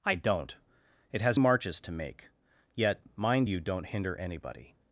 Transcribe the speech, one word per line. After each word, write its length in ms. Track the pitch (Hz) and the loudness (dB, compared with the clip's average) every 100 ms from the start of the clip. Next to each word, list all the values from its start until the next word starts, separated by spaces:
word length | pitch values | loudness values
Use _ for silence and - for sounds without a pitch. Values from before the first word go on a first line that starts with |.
I 120 | 104 | 0
don't. 400 | 90 110 92 69 - _ _ _ _ _ | 0 2 0 -2 -14 _ _ _ _ _
It 100 | 107 | 0
has 180 | 120 127 | 2 4
marches 440 | 131 127 98 82 | 6 4 2 -8
to 100 | - | -8
make 380 | 82 73 - - _ _ _ _ | -8 -8 -10 -20 _ _ _ _
yet. 260 | - 107 98 - - | 0 2 0 -8 -4
Mind 320 | 110 131 113 | 0 2 2
you 140 | 92 | 0
don't 260 | 80 92 85 | -2 -4 -4
hinder 300 | 107 95 87 | -4 -4 -4
anybody." 580 | 92 82 65 60 60 _ _ | -6 -8 -10 -14 -18 _ _